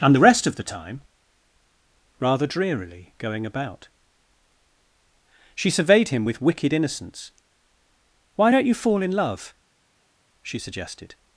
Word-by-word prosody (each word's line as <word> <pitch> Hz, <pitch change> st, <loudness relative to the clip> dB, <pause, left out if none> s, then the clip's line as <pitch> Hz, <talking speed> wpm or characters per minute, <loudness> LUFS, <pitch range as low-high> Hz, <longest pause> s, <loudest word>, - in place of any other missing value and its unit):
"And 135 Hz, 0 st, +7 dB
the 135 Hz, -, +8 dB
rest 245 Hz, -1 st, +7 dB
of -, -, -2 dB
the -, -, -9 dB
time?" 100 Hz, -, -11 dB, 1.2 s
"Rather 135 Hz, +3 st, +1 dB
drearily 100 Hz, -, -5 dB
going 110 Hz, -1 st, -6 dB
about." 135 Hz, -3 st, -9 dB, 1.6 s
She 190 Hz, -, -1 dB
surveyed 195 Hz, +6 st, +5 dB
him 120 Hz, -5 st, -2 dB
with 115 Hz, 0 st, -4 dB
wicked 160 Hz, -3 st, 0 dB
innocence. 155 Hz, -3 st, -4 dB, 1.0 s
"Why 220 Hz, +4 st, +5 dB
don't 265 Hz, +2 st, +4 dB
you 240 Hz, -, +3 dB
fall 215 Hz, -4 st, 0 dB
in 185 Hz, 0 st, -2 dB
love?" 200 Hz, +1 st, -4 dB, 0.9 s
she -, -, -8 dB
suggested. -, -, -12 dB
150 Hz, 125 wpm, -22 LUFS, -, 1.6 s, the